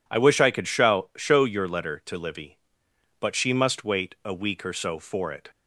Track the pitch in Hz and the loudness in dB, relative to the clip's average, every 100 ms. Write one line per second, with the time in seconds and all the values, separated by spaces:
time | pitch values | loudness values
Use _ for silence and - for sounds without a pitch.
0 | _ 113 135 - 135 110 92 - 120 98 | _ 4 4 6 2 2 -4 4 4 4
1 | - - - 147 135 101 92 87 82 73 | -2 -12 2 4 4 -2 -4 -4 -6 -10
2 | - 92 82 78 73 _ _ _ _ _ | -10 -8 -8 -10 -16 _ _ _ _ _
3 | _ _ 110 - 131 127 131 - 104 98 | _ _ -4 -2 0 2 2 0 -2 -2
4 | 92 - 107 92 104 92 92 90 92 80 | -2 -10 -8 -4 -4 -4 -8 -6 -6 -8
5 | - 101 85 71 - _ | -6 -6 -6 -8 -16 _